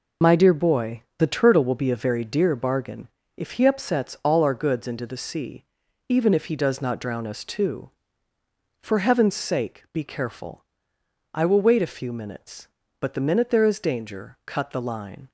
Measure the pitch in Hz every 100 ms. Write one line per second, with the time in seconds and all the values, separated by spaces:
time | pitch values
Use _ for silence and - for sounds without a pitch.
0 | _ _ 165 170 185 151 170 135 113 117
1 | _ _ 160 - 233 185 127 123 131 120
2 | 127 120 113 143 180 127 127 135 123 113
3 | 120 _ _ - 170 - 262 269 - 156
4 | 123 - 147 165 147 123 151 123 123 117
5 | 120 127 - 160 131 - _ _ _ _
6 | _ 254 220 170 - 151 139 127 127 113
7 | 127 117 113 104 - - 196 113 - _
8 | _ _ _ _ _ _ _ _ - 214
9 | 196 247 214 - - 156 110 - _ 160
10 | 147 - 127 - - - _ _ _ _
11 | _ _ _ 160 170 202 202 240 175 -
12 | 123 117 107 95 - - - _ _ _
13 | 135 - 139 196 240 226 220 202 170 123
14 | 107 98 110 - - - 139 135 123 110
15 | 101 98 131